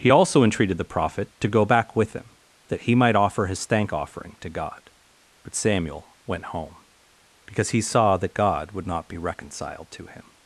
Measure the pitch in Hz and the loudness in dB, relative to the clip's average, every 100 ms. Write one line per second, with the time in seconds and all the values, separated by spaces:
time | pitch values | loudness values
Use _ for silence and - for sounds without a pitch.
0 | 123 143 190 151 117 - 104 87 - - | 8 6 6 4 4 2 -2 -2 -4 -2
1 | 80 - - _ 113 110 101 117 113 117 | -2 -4 -10 _ 0 2 4 2 2 -2
2 | 110 - - _ _ _ _ - - 120 | -2 -4 -16 _ _ _ _ -4 0 4
3 | 120 104 101 - 92 95 - 107 104 76 | 4 4 2 0 -4 -4 -2 -2 0 -4
4 | 78 - - - - 85 78 - _ _ | -8 -12 -18 -16 -12 -8 -10 -12 _ _
5 | _ _ _ _ - - 113 98 80 73 | _ _ _ _ -12 -2 0 0 -2 -8
6 | - _ - 85 - 85 78 - _ _ | -16 _ -8 -8 -6 -10 -10 -16 _ _
7 | _ _ _ _ - - 104 117 101 123 | _ _ _ _ -8 -4 -2 -2 0 2
8 | 107 92 92 - 104 76 78 98 90 85 | 4 2 -2 0 0 0 -6 -10 -6 -8
9 | - 85 85 80 76 - 73 78 82 - | -8 -8 -8 -8 -14 -12 -12 -12 -16 -18
10 | 85 - - _ | -18 -20 -20 _